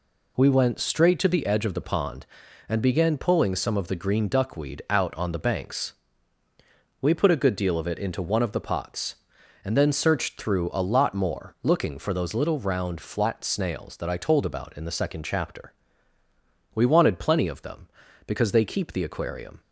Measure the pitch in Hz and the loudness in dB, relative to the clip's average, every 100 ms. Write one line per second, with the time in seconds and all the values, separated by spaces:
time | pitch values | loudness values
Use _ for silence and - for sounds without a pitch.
0 | _ _ _ - 139 131 123 - - - | _ _ _ 4 4 6 2 0 -6 2
1 | 170 180 175 92 101 107 104 85 - 90 | 4 4 2 0 0 0 0 -4 -2 -2
2 | 71 62 - - - - - 110 123 127 | -2 -8 -16 -20 -20 -20 -4 0 2 2
3 | 165 151 - 180 107 92 120 104 90 92 | 2 0 2 2 2 0 -2 -2 -2 -4
4 | 95 107 104 131 131 - 71 71 - 101 | 0 0 2 0 -2 -6 -8 -10 0 0
5 | 90 - 87 80 120 92 - - - _ | 0 -2 -4 -2 -2 -2 -6 -10 -10 _
6 | _ _ _ _ _ _ _ _ _ _ | _ _ _ _ _ _ _ _ _ _
7 | 139 165 190 151 135 101 95 85 82 85 | 0 4 4 4 2 2 0 0 -2 -4
8 | 95 95 85 110 120 - - 82 - - | -4 -4 -2 0 0 -2 -2 -4 -4 -10
9 | - - _ _ - _ 98 120 147 143 | -10 -12 _ _ -20 _ -2 2 2 4
10 | 160 151 - - - 95 87 95 92 117 | 2 2 -2 -6 0 0 0 -2 0 2
11 | 147 98 92 - - _ 127 175 85 69 | 2 0 -2 -2 -10 _ 0 0 -2 -4
12 | - 90 90 110 151 151 98 92 90 85 | -4 -2 -2 0 0 0 -2 -2 -2 -4
13 | - - 107 - - - 92 76 - - | -6 -2 -2 -2 -6 -2 -2 -4 -10 -8
14 | 85 87 - 156 95 69 64 - 80 - | -4 -4 2 2 2 -6 -8 -8 -8 -4
15 | 90 82 78 95 85 - - _ _ _ | -4 -4 -4 -4 -4 -8 -18 _ _ _
16 | _ _ _ _ _ _ _ 110 123 160 | _ _ _ _ _ _ _ 2 6 6
17 | 143 90 - 160 90 73 - - - _ | 6 4 0 2 0 -4 -12 -14 -18 _
18 | - - - 110 113 113 110 196 175 98 | -20 -20 -8 0 4 4 2 -2 -2 -4
19 | 80 - 69 64 52 50 _ | -4 -4 -6 -6 -12 -16 _